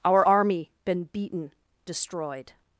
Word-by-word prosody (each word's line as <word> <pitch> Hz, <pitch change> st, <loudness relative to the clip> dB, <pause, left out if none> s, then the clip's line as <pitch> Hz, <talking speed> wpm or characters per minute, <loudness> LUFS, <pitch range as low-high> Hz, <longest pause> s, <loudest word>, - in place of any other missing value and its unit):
Our 190 Hz, +2 st, +7 dB
army 195 Hz, -5 st, +4 dB
been 180 Hz, -2 st, -1 dB
beaten, 175 Hz, -4 st, -7 dB, 0.3 s
destroyed. 155 Hz, -6 st, -6 dB
180 Hz, 105 wpm, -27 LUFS, 160-195 Hz, 0.3 s, Our